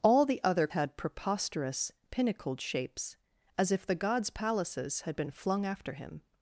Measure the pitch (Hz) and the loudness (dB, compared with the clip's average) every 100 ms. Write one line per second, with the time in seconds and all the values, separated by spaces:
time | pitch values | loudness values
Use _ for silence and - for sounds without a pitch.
0 | 220 262 277 247 - 180 147 - 147 - | 8 8 6 4 4 4 2 2 -2 -2
1 | - - 196 202 - 165 135 135 - _ | -6 -4 -4 -2 -4 -4 -4 -4 -8 _
2 | _ - 247 - - 131 - 135 127 - | _ 0 0 0 -4 -4 -4 -4 -4 -8
3 | - - _ _ _ - 185 190 - 175 | -12 -14 _ _ _ -2 0 0 0 -2
4 | 202 247 208 - 214 220 170 - 131 - | 0 0 -2 -4 -2 0 -2 -4 -6 -6
5 | - 151 143 - 190 196 196 196 - 135 | -4 -4 -4 -4 -2 0 -2 -4 -8 -10
6 | 131 151 _ _ | -12 -14 _ _